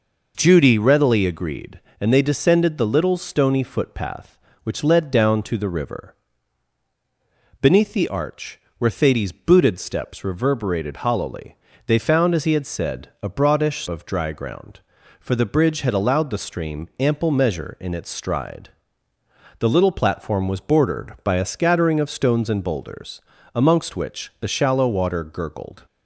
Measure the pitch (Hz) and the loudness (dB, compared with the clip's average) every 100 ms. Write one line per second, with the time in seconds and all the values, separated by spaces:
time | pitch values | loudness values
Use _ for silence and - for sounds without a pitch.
0 | _ _ _ - 165 180 139 107 113 143 | _ _ _ 0 6 8 8 6 4 4
1 | 139 113 92 80 85 69 - - _ _ | 4 4 2 -2 -6 -6 -12 -20 _ _
2 | 107 135 139 143 - 170 170 151 107 135 | 2 2 2 0 2 4 2 0 0 2
3 | 185 180 - - 135 135 127 - - - | 0 -2 -4 0 2 0 -2 -4 -6 -6
4 | 76 - - _ _ _ - - 147 165 | -8 -10 -16 _ _ _ -8 -2 2 2
5 | 151 123 110 110 101 110 101 85 69 - | 2 2 2 0 -2 -4 -4 -4 -6 -10
6 | - _ _ _ _ _ _ _ _ _ | -14 _ _ _ _ _ _ _ _ _
7 | _ _ _ _ _ _ 135 190 214 208 | _ _ _ _ _ _ 4 4 2 -2
8 | 175 92 73 - - - _ _ 120 - | -2 -4 -6 -10 -16 -16 _ _ -2 2
9 | 143 120 98 - - 180 135 90 - 85 | 2 2 -2 -6 4 6 6 0 -8 -8
10 | - - 98 90 127 131 101 85 73 71 | -8 -8 -6 -2 -2 -2 -2 -2 -4 -4
11 | 120 113 71 55 - _ _ _ - 113 | -2 -2 -4 -8 -16 _ _ _ 0 0
12 | - 160 175 170 160 156 135 - 80 64 | 2 2 2 0 0 -2 -2 -4 -4 -4
13 | - _ 104 - 147 147 151 147 - 82 | -12 _ -8 0 0 2 0 -4 -8 -8
14 | - 92 80 76 67 - - - _ _ | -4 -4 -4 -6 -10 -12 -18 -20 _ _
15 | _ _ - 120 113 151 160 156 139 101 | _ _ -4 -2 0 2 2 0 -2 0
16 | 107 143 147 104 - - 80 76 80 - | 0 0 -2 -6 -8 -6 -6 -6 -10 -2
17 | 139 151 165 135 127 85 73 - 90 85 | -2 0 0 2 0 0 -10 -8 -6 -6
18 | - - - 76 50 50 - _ _ _ | -8 -10 -4 -4 -6 -14 -20 _ _ _
19 | _ _ _ _ - _ 113 147 190 - | _ _ _ _ -20 _ 0 2 2 2
20 | 107 - - 101 95 95 - 151 113 62 | -2 -2 -4 -4 -2 -6 0 0 2 -2
21 | - - 101 90 98 - 170 175 165 156 | -10 -8 -2 -2 -2 -2 0 2 2 0
22 | 147 - 127 117 113 101 92 76 - - | -4 -2 0 0 0 -4 -4 -6 -8 -16
23 | - - _ _ _ 117 143 165 - - | -16 -20 _ _ _ 0 2 2 -2 -6
24 | 76 - - _ 110 - 139 131 127 98 | -6 -8 -16 _ -8 -2 0 0 0 0
25 | 90 85 78 82 78 - - - _ _ | -2 -2 -6 -8 -8 -8 -14 -18 _ _